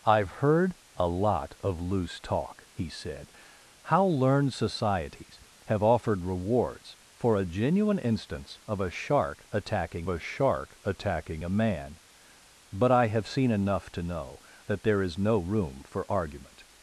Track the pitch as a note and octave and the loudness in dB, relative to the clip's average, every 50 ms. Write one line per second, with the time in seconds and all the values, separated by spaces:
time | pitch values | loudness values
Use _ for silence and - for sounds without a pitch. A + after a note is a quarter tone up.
0 | - A2+ G#2+ A2 G2+ F#2 - - C#3 C#3+ D#3 E3 F#3 F#3 F3+ - - - - - | 6 6 6 6 4 0 -2 2 4 4 6 4 4 2 -2 -6 -18 -20 -2 0
1 | F2+ F2 F2 F2+ G2+ G#2+ G2 D2+ C#2+ - - - - G2+ F2+ D#2+ F2 F2+ G2 F#2+ | 0 0 2 2 2 2 2 0 -2 -6 -12 -4 -2 -2 -2 -2 -2 -2 -2 -2
2 | F2 E2+ - - - - G#2 F2 C2+ - - - - - - - F2+ D2+ - - | -2 -4 -8 -12 -6 -4 -4 -4 -4 -6 -12 -18 -20 -16 -8 -8 -8 -8 -8 -10
3 | - E2+ C#2+ C#2 - - - - - - - - - - - - - - D#3 F3 | -10 -10 -10 -10 -14 -18 -20 -20 -20 -20 -20 -20 -20 -20 -20 -20 -2 0 2 4
4 | G3 F#3+ E3 C3 B2+ C3 C3+ C#3 C#3+ C3 - - A#2 G2+ - - A#2+ G#2 G2 F2+ | 4 4 4 4 4 4 4 4 2 0 0 -2 -4 -4 -2 -2 0 0 0 0
5 | D2+ - - - - - - - - - - - - - A2+ G2+ G#2 A2 A#2+ A2+ | -2 -6 -10 -16 -20 -20 -20 -20 -20 -20 -20 -20 -2 0 0 4 6 4 4 4
6 | - A#2 G#2+ F#2 E2+ F#2 F#2 F2+ F2+ G2 B2 B2 F#2+ C#2 A#1+ - - - - - | 2 0 -2 0 0 -2 -4 -2 0 0 2 2 2 0 -4 -10 -16 -20 -20 -20
7 | - - - - - A#2+ A2 G2 G2 F2 E2 G2 A2+ C#3 F3 G3+ G#3+ G#3+ G#3 F#3 | -20 -20 -10 -2 2 2 2 2 0 0 -2 0 0 2 2 2 2 2 0 0
8 | - A#2+ A2 G2+ - - - C#2+ C#2+ - - - - - G#2+ F#2 G2 F2 - - | 2 0 0 0 -2 -8 -10 -10 -10 -14 -18 -18 -8 -6 -4 -2 -2 -4 -4 -8
9 | - - C#3+ C#3 F#2 C#2+ D2+ - - - - G#2 - - A2 G2 E2+ - - F2 | -2 2 2 2 2 0 -4 -10 -14 -6 -4 -4 -2 -2 -2 -2 -2 -2 -6 -6
10 | E2 F#2 F2 E2 - - - - C3+ C3 F#2 C2+ C#2+ - - - - G#2 F#2+ - | -4 -4 -4 -4 -4 -8 -2 0 0 2 2 0 -4 -10 -16 -6 -6 -6 -6 -2
11 | - G2+ F2 D#2+ - - E2 D#2+ F2 E2+ F#2+ G#2 A2 A2+ F#2+ D2 C#2 C#2+ D2 - | -4 -2 -2 -2 -4 -6 -8 -6 -4 -2 0 0 2 0 0 -4 -6 -12 -14 -18
12 | - - - - - - - - - - - - - - G#2 G2 B2 B2+ B2+ B2 | -20 -20 -20 -20 -20 -20 -20 -20 -20 -20 -20 -20 -18 -12 -2 0 4 4 6 4
13 | B2 A2 G#2+ A2+ G2+ - - C#3 C3 B2 A2 G2+ G2 G2+ G2 F2+ - - - F#2+ | 4 4 2 -2 -2 -2 -2 0 2 2 2 2 2 0 0 -2 -4 -8 -8 -8
14 | F2 F2 F2 E2 C#2 B1+ C#2 - - - - - - - G#2 F2+ - A2 G#2 G2 | -6 -6 -6 -6 -8 -10 -14 -18 -20 -20 -20 -20 -6 -6 -6 0 2 2 2 2
15 | G2 F2+ D#2+ F#2+ G2 G#2+ A2+ G#2 E2+ F2+ G#2 A2 F#2 C#2+ C2 C2+ - - - G2 | 0 -2 -2 0 2 2 2 2 2 0 0 0 0 -2 -6 -12 -16 -8 -8 -8
16 | F2+ - G2+ F#2+ E2+ D2+ C#2 C#2+ C2 - - - - - - - | -4 -2 -2 -2 -2 -4 -8 -14 -18 -20 -20 -20 -20 -20 -20 -20